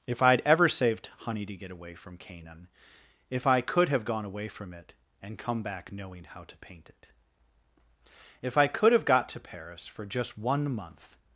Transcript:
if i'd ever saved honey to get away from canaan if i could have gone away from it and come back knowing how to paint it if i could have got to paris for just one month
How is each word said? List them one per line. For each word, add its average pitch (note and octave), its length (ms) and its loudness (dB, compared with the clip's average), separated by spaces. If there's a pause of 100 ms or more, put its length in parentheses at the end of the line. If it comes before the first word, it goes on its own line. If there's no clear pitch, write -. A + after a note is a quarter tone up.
if B2 140 -2
i'd B2+ 240 6
ever E3 220 8
saved A#2 420 0 (100)
honey G#2+ 260 -6
to G2+ 100 -10
get F#2 160 -14
away F2 240 -14
from F2+ 220 -16
canaan E2+ 500 -18 (640)
if B2+ 180 -2
i B2+ 140 6
could F3 280 2
have C3 140 0
gone A2 220 -2
away G#2 240 -8
from F#2+ 240 -12
it F2 200 -18 (280)
and G2+ 160 -12
come A#2 240 -4
back G2 300 -10
knowing F#2+ 340 -12
how - 180 -16
to - 140 -20
paint - 320 -20
it - 180 -20 (1300)
if B2+ 160 0
i C#3+ 100 8
could - 240 4
have A#3+ 140 4
got B2+ 240 4
to - 100 -10
paris E2+ 480 -14
for - 180 -12
just A#2 320 -4
one C#3 360 0
month F#2 420 -12 (200)